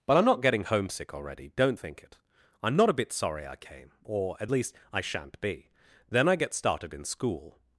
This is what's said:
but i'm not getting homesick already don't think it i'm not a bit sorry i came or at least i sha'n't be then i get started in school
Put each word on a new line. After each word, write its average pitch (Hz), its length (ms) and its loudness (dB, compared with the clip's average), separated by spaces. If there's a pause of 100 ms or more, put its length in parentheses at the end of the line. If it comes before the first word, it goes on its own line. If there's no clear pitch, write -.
but 139 120 6
i'm 196 80 6
not 233 160 4
getting 117 220 4
homesick 98 500 -2
already 71 420 -10
don't 131 240 2
think - 260 -12
it - 140 -20 (460)
i'm 117 140 2
not 214 120 8
a 170 60 2
bit 120 180 -2
sorry 78 340 -4
i 67 80 -10
came 65 360 -20 (120)
or 98 380 -2
at 113 100 -4
least 127 260 -2 (180)
i 98 80 0
sha'n't 73 400 -8
be 92 300 -6 (380)
then 127 200 4
i 185 80 4
get 156 160 -4
started 82 400 -2
in 73 120 -12
school 78 540 -4 (200)